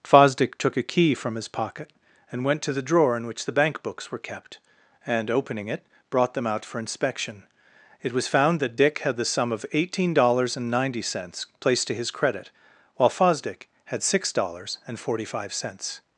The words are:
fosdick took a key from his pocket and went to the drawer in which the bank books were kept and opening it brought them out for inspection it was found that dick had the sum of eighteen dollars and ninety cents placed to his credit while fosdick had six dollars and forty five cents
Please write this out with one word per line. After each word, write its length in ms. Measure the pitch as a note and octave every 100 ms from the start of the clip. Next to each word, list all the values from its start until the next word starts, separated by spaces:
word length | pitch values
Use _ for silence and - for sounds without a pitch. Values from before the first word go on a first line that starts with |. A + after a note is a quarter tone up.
fosdick 540 | - C#3 C#3 C3 C3 -
took 200 | C3+ C3+
a 60 |
key 300 | - - E3
from 220 | B2 B2
his 120 | A2+ -
pocket 440 | - G#2+ - D#3 _ _ _ _
and 140 | B2
went 160 | C3 D#3
to 120 | -
the 80 | C#3
drawer 360 | C3 E3+ C#3 A#2+
in 100 | A#2
which 180 | A2
the 60 | -
bank 320 | C3+ D3+ C3+
books 280 | A2+ - -
were 60 | A#2
kept 420 | - G2 _ - _ _ _ _
and 240 | - A#2 A2
opening 380 | A#2+ - A2 G#2
it 160 | D3+ _ _ _
brought 240 | C3 B2
them 140 | C3+ A#2
out 160 | G#2+
for 160 | - A#2+
inspection 640 | A2+ - C#3 - - G#2+ _ _ _ _ _ _
it 120 | C3
was 140 | B2 -
found 320 | C#3+ D3 E3+
that 180 | C3
dick 240 | A#2 C#3+ D3
had 180 | C#3+ A#2+
the 80 |
sum 260 | A2+ - A#2+
of 140 | A2 -
eighteen 400 | D3+ F3+ - F3+
dollars 420 | D3+ B2 B2 B2+
and 160 | B2+ A#2+
ninety 300 | A#2+ C3+ A#2+
cents 460 | - G#2+ F2+ - - _
placed 280 | C3+ B2 -
to 60 |
his 160 | A2 A#2+
credit 400 | - C#3 G2+ - _ _ _ _
while 140 | - B2
fosdick 580 | - F3+ D3 A#2 F#2 - _
had 180 | - A#2
six 280 | - F#3+ -
dollars 480 | - F#2+ E2+ G2+ - -
and 120 | A2+
forty 260 | - A2+
five 280 | G#2 A#2 G2+
cents 480 | - G#2+ F#2+ - - _